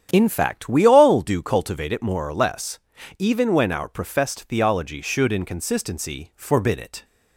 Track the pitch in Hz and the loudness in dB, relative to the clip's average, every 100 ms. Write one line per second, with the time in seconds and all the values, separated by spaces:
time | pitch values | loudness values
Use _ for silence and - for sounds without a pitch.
0 | - 185 220 - 67 - - 127 220 269 | 2 2 2 0 -2 -4 -2 4 8 8
1 | 294 143 92 92 - 101 - 80 76 110 | 8 4 2 -4 0 -2 0 -6 -4 -4
2 | 113 92 73 78 117 - - - _ - | -2 -2 -4 -2 -2 -2 -12 -14 _ -20
3 | - - 196 240 240 165 110 78 - - | -20 -4 -2 0 2 2 2 -2 -6 -8
4 | 95 - 139 - - 113 110 98 71 73 | -4 -2 -2 -6 -6 0 2 0 -4 -10
5 | - - 131 101 90 87 - 240 - 85 | -6 -2 0 0 -4 -8 -4 -4 -4 -8
6 | - 67 82 _ - 139 104 76 113 - | -8 -10 -12 _ 0 0 0 -4 -8 -16
7 | _ _ _ | _ _ _